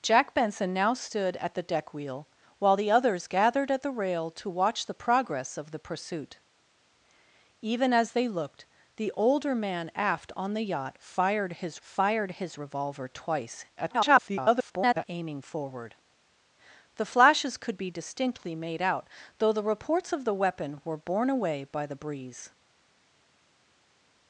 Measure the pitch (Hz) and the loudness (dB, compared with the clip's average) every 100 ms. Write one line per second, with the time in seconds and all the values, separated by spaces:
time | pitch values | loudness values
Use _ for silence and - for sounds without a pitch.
0 | - 226 285 294 220 - 185 185 202 254 | 6 4 6 0 0 0 -2 2 2 0
1 | - 214 185 175 170 - 170 160 - 151 | -4 -2 -2 -2 -6 -6 -2 -2 -2 -10
2 | 143 131 156 _ _ _ 196 196 208 226 | -8 -10 -12 _ _ _ 4 4 6 4
3 | 247 180 - 185 220 277 269 269 285 247 | 4 0 -2 2 4 2 0 -2 -2 -4
4 | 190 170 165 - 208 175 196 233 - 190 | -2 -2 -4 -6 -8 0 0 0 -8 -6
5 | - 247 247 143 131 - 151 151 - 160 | 0 0 2 -6 -6 -10 -10 -12 -10 -10
6 | - 170 131 - _ _ _ _ _ _ | -6 -8 -8 -16 _ _ _ _ _ _
7 | _ _ _ _ _ _ 220 233 262 240 | _ _ _ _ _ _ -4 2 4 4
8 | 226 240 247 185 147 - - _ _ - | 2 0 0 -2 -6 -10 -20 _ _ -6
9 | 214 - 220 285 285 247 202 175 170 - | -4 2 2 4 0 -2 -2 -4 -4 -2
10 | 202 170 - - 190 214 214 156 135 - | 0 0 -4 -6 -4 -4 -2 -4 -4 -10
11 | - - 185 214 190 170 175 - - - | -6 0 2 0 -4 -6 -8 -10 -8 0
12 | 196 220 196 170 170 - 143 143 143 139 | 2 2 -2 -6 -8 -8 -8 -6 -6 -6
13 | 127 - - 156 117 - - - 160 240 | -10 -8 -2 -2 -2 -14 -18 -8 -2 2
14 | 285 269 - 196 131 240 - 180 247 - | 6 6 6 0 2 2 0 0 2 2
15 | - 175 165 143 - 160 139 127 113 - | -2 -8 -6 -8 -8 -8 -6 -8 -12 -16
16 | _ _ _ _ _ _ - - _ - | _ _ _ _ _ _ -20 -20 _ -6
17 | 208 247 269 302 269 - - 196 190 170 | 0 8 8 8 -2 -6 -8 -6 -6 -8
18 | - - 254 240 180 160 165 160 185 156 | -10 -4 -4 -4 -8 -6 -6 -2 0 0
19 | - - - _ 220 214 208 214 - 339 | -4 -20 -20 _ 2 2 0 -2 0 -2
20 | - 320 240 196 190 180 147 143 170 160 | 0 -4 -2 0 0 0 -8 -6 -6 -6
21 | - 190 254 262 185 143 139 151 147 139 | -2 0 0 0 0 -2 -4 -6 -6 -6
22 | 151 143 127 120 - _ _ _ _ _ | -8 -8 -10 -14 -20 _ _ _ _ _
23 | _ _ _ _ _ _ _ _ _ _ | _ _ _ _ _ _ _ _ _ _
24 | _ _ | _ _